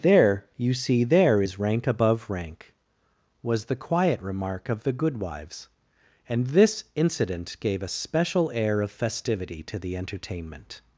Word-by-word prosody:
There, 100 - +6
you 125 +1 +1
see 125 -1 +2
there 150 - +6
is 95 0 -3
rank 105 +3 0
above 115 -2 +2
rank!' 85 -4 -8 0.7
was 115 -2 -1
the 130 - -2
quiet 170 +6 +1
remark 95 +3 -6
of 115 -2 -3
the 135 - +1
goodwives; 100 - -5 0.6
and 125 +2 -1
this 215 +5 +5
incident 115 - -1
gave 100 -4 -2
a 95 - -6
special 165 - 0
air 105 -2 +1
of 100 0 -4
festivity 110 -8 -4
to 105 - -7
the 90 -1 -6
entertainment. 85 - -10
110 Hz, 150 wpm, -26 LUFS, 95-130 Hz, 0.7 s, There